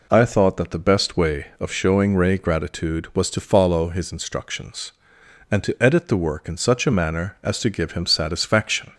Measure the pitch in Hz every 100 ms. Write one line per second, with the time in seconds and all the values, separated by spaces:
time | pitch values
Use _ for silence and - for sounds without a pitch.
0 | _ 110 117 - 95 - 85 82 87 98
1 | - - 80 73 - _ - - 92 98
2 | 101 95 90 95 - 80 82 - 82 80
3 | - 95 90 - - 101 92 85 85 85
4 | 85 78 - 64 - - 50 - - _
5 | _ _ - - _ 104 - - 120 160
6 | - 101 82 76 - 85 - 123 - 101
7 | 80 82 95 - - 101 113 92 80 87
8 | 87 - 80 85 - 110 - - -